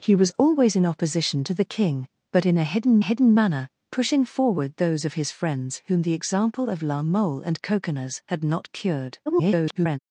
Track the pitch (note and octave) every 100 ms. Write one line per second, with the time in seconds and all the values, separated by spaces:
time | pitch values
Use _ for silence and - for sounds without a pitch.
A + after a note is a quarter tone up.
0 | - F#3+ F#3 - D4 D4+ A#3+ F#3+ F3+ D#3+
1 | E3 E3+ - C#3 C#3 F3+ G3 - F#3+ C3+
2 | C3 _ _ F#3 F3+ E3+ D#3 G3 B3 A3
3 | F3 A3+ B3 A3 G#3+ C#3+ C3 _ _ -
4 | A#3+ C#4+ B3 - C4 E3+ C#3 - F3 D#3
5 | D3+ D#3+ D3 - E3+ C3+ B2+ - - F3+
6 | E3 E3 - F#3+ A3+ A#3+ B3+ F3+ D#3 C#3+
7 | D#3 G3 G3 C3+ E3+ E3 - G#3 F#3 C#3+
8 | C3 - _ F3 D3+ E3 - - G3 C#3+
9 | C3 - D4+ E4+ E3+ F3 D#3 - E3+ C#3
10 | _